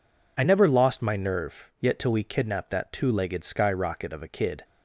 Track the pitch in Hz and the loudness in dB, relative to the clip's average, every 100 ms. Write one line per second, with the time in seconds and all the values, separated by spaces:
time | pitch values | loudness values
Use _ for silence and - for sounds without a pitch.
0 | _ _ _ - 143 196 185 127 131 - | _ _ _ -2 2 6 6 6 4 2
1 | 113 104 95 90 78 - - _ 123 - | -2 -2 -2 -2 -4 -10 -20 _ -2 0
2 | 127 113 104 - 110 95 - 92 - - | 0 0 -2 -4 -2 -6 -4 -6 -6 -2
3 | 135 104 92 87 - - 104 95 90 80 | 0 0 -2 -4 -6 0 0 0 -4 -4
4 | 82 78 78 - 101 82 - _ | -10 -10 -12 -4 -4 -4 -16 _